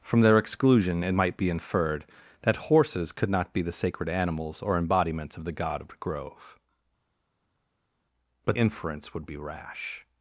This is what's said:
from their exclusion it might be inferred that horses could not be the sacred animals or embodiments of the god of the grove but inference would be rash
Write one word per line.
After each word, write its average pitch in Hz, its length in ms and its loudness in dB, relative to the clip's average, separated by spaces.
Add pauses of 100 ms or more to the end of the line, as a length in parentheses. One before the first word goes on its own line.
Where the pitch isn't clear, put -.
from 117 200 4
their 110 160 8
exclusion 104 640 2
it 92 100 0
might 92 240 2
be 95 120 2
inferred 82 560 -2 (360)
that 110 140 2
horses 147 560 2
could - 180 -2
not 92 240 0
be 95 80 0
the 85 100 -2
sacred 87 380 -4
animals 82 520 -2
or 101 160 0
embodiments 82 600 0
of 80 80 -10
the 85 60 -4
god 78 300 -4
of - 80 -16
the - 100 -20
grove 73 600 -10 (1900)
but 107 120 0
inference 85 560 -2
would 80 140 -10
be 76 100 -12
rash - 680 -12 (140)